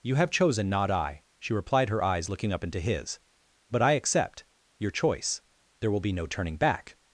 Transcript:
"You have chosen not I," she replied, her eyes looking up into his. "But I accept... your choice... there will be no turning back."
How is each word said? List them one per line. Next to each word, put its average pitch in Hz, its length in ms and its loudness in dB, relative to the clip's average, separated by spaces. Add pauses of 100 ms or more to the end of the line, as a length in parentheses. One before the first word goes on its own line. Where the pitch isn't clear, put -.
"You 131 120 0
have 170 160 2
chosen 117 360 2
not 98 220 2
I," 78 320 0 (160)
she - 160 -6
replied, 120 360 2
her 107 120 0
eyes 90 300 0
looking 98 240 -2
up 85 100 -4
into 87 160 -4
his. 82 400 -4 (500)
"But 120 120 2
I 135 100 4
accept... - 540 -2 (320)
your 104 140 -2
choice... - 500 -2 (400)
there 110 100 0
will 104 80 2
be 98 140 -2
no 85 120 -2
turning 80 300 -4
back." - 400 0 (180)